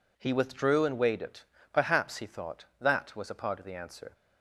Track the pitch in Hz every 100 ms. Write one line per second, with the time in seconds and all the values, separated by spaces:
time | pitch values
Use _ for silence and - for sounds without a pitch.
0 | _ _ 131 127 127 - 135 147 156 123
1 | 120 104 85 - _ _ _ - 139 160
2 | - - 107 - 85 - - _ 131 139
3 | - 107 95 101 110 95 95 90 85 -
4 | - _ _ _